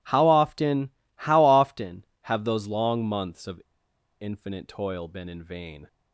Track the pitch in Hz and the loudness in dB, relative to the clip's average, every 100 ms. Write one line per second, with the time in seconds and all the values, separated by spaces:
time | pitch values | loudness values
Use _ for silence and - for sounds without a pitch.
0 | - 131 160 156 151 - 151 139 139 _ | 0 4 6 6 4 0 -2 0 -4 _
1 | _ _ - 160 147 135 135 - 95 92 | _ _ 2 4 6 6 4 -4 -12 -12
2 | _ _ - 113 107 110 104 104 113 117 | _ _ -4 -2 0 -2 -2 -2 0 0
3 | 110 104 92 82 - 87 _ _ _ _ | -2 -4 -6 -10 -14 -16 _ _ _ _
4 | _ _ 104 104 98 95 - - 101 92 | _ _ -12 -10 -10 -10 -12 -8 -6 -6
5 | 85 90 90 85 82 87 85 76 73 _ | -10 -12 -12 -14 -12 -12 -12 -16 -20 _
6 | _ | _